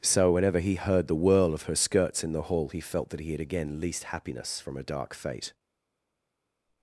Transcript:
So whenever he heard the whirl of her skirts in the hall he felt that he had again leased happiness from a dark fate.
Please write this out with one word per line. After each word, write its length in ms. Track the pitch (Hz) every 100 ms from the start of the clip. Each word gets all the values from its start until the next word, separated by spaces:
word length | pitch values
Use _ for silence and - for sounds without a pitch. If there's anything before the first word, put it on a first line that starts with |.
So 280 | - 98 92
whenever 280 | 87 98 87
he 160 | 95
heard 320 | 90 98 92 82
the 80 |
whirl 380 | 80 92 95 90
of 100 | 78
her 120 | -
skirts 480 | 76 - 98 82 -
in 80 | 82
the 120 | 80
hall 260 | 76 87 73
he 120 | 85
felt 300 | - 85 60
that 80 | 78
he 140 | 80
had 80 | 76
again 380 | 73 90 76 76
leased 260 | 87 82
happiness 540 | - 85 - 60 - -
from 160 | -
a 80 | 67
dark 300 | 69 71 62
fate. 400 | - 73 58 - _ _ _ _ _ _ _ _ _ _ _ _ _